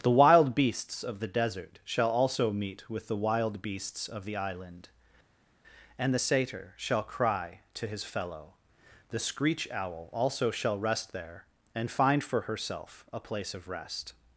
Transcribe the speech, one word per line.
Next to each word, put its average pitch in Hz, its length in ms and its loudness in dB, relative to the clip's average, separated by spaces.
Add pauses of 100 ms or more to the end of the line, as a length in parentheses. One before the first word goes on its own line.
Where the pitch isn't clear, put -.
The 127 80 4
wild 143 440 10
beasts - 480 0
of 107 160 -6
the 110 80 -4
desert 95 580 -4
shall 113 240 0
also 120 420 2
meet 101 380 -4
with 110 180 -6
the 110 100 -2
wild 107 440 0
beasts - 460 -8
of 104 180 -10
the 104 100 -8
island, 90 540 -8 (1080)
and 131 160 0
the 123 60 2
satyr 120 580 0
shall 110 280 0
cry 98 580 -2 (140)
to 117 120 -6
his 104 160 -8
fellow: 82 520 -8 (560)
the 110 100 -2
screech - 500 -2
owl 90 400 -8
also 123 400 0
shall 104 260 -2
rest 110 360 -2
there, 85 320 -10 (320)
and 113 120 -4
find 139 360 4
for 117 160 0
herself - 720 -8
a 110 80 -8
place 104 340 -8
of 90 140 -12
rest. - 460 -10 (220)